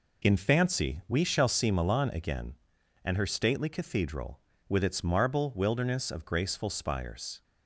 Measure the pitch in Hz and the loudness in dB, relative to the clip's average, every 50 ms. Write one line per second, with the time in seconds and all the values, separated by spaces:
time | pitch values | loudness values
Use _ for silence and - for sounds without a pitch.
0 | _ _ _ _ - - 101 92 - - 143 165 180 180 - - 78 67 65 80 | _ _ _ _ 4 4 4 4 4 4 4 4 4 2 2 0 -2 -2 -2 -6
1 | - - 113 143 175 - - - 135 117 - - - 110 98 90 85 90 110 135 | -6 -2 0 0 0 2 2 2 2 4 2 2 2 2 2 2 2 2 2 2
2 | 143 123 - 85 82 82 71 62 58 58 65 _ _ _ _ _ _ _ _ _ | 0 -2 -4 -4 -4 -4 -4 -4 -6 -8 -12 _ _ _ _ _ _ _ _ _
3 | _ - 90 101 101 - - - - 110 139 127 147 160 - - 165 - - 107 | _ -2 0 0 0 -2 -2 0 0 0 0 0 -4 -4 -4 -6 -8 -2 -2 -2
4 | 87 71 78 67 60 62 62 _ _ _ _ _ _ _ 98 98 95 90 - - | -2 -2 -4 -8 -8 -8 -12 _ _ _ _ _ _ _ 0 2 2 2 -2 -2
5 | - 87 87 95 117 131 135 147 147 143 120 95 95 107 117 120 123 123 127 131 | -2 0 2 2 2 2 0 0 -2 -2 -2 0 0 0 2 0 0 -2 -2 -2
6 | - - - 90 - - 85 85 85 - - - - 101 - - - 78 69 65 | -4 -6 -8 -8 -6 -2 0 0 0 -2 -4 -4 -4 -6 -6 -4 -4 -4 -4 -4
7 | 62 58 55 - - - - - _ _ _ _ _ | -6 -8 -10 -12 -12 -14 -14 -16 _ _ _ _ _